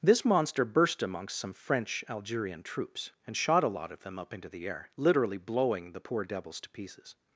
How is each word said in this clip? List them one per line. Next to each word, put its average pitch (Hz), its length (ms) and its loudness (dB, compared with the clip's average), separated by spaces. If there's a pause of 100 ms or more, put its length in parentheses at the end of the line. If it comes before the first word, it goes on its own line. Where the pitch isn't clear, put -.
This 208 220 6
monster 160 400 4
burst 147 380 4
amongst 92 340 -4
some 95 160 -6
French - 560 -2
Algerian 104 540 -6
troops, - 480 -6 (160)
and 113 80 -10
shot 165 300 2
a 104 100 0
lot 82 160 -6
of 80 80 -14
them 92 180 -10
up - 160 -10
into 90 140 -12
the 85 180 -10
air, 85 300 -8
literally 135 420 4
blowing 101 540 -2
the 92 80 -12
poor 107 260 -4
devils 90 380 -8
to - 80 -16
pieces. - 480 -14 (200)